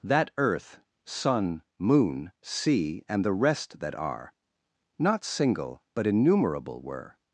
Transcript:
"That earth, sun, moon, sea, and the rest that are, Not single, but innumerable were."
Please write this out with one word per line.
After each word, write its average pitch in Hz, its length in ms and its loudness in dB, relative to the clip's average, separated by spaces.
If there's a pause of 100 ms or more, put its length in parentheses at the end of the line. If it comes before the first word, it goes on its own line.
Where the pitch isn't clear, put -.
"That 139 340 2
earth, 120 420 0 (260)
sun, 98 580 -2 (140)
moon, 92 540 2 (100)
sea, 87 680 -2
and 101 160 0
the 101 100 0
rest 139 460 -2
that 76 140 -6
are, 65 400 -8 (640)
Not 202 260 0
single, 78 580 -2 (120)
but 107 140 0
innumerable 101 720 2
were." 65 360 -12 (160)